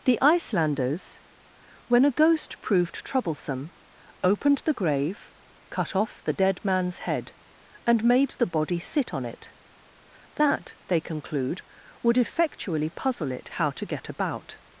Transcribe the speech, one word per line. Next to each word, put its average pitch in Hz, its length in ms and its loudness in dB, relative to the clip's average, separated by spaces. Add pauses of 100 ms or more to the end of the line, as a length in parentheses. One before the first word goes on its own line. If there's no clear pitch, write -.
The 247 160 4
Icelanders, 160 1000 0 (680)
when 247 180 6
a 285 60 4
ghost 311 480 2
proved - 460 0
troublesome, 147 680 -4 (520)
opened 208 420 2
the 311 80 2
grave, 151 580 -2 (380)
cut - 260 -4
off 208 280 -2
the 151 100 -2
dead 190 320 0
man's 185 340 -2
head, 139 340 -4 (520)
and 233 180 2
made 247 360 4
the 226 80 2
body 170 320 -2
sit - 340 -2
on 131 120 -4
it - 280 -10 (840)
That, - 420 0 (100)
they 170 140 2
conclude, 139 600 -4 (400)
would 233 160 4
effectually 185 720 0
puzzle 165 420 -4
it - 180 -8
how 160 220 0
to - 140 -6
get - 240 -6
about. 147 480 -6 (240)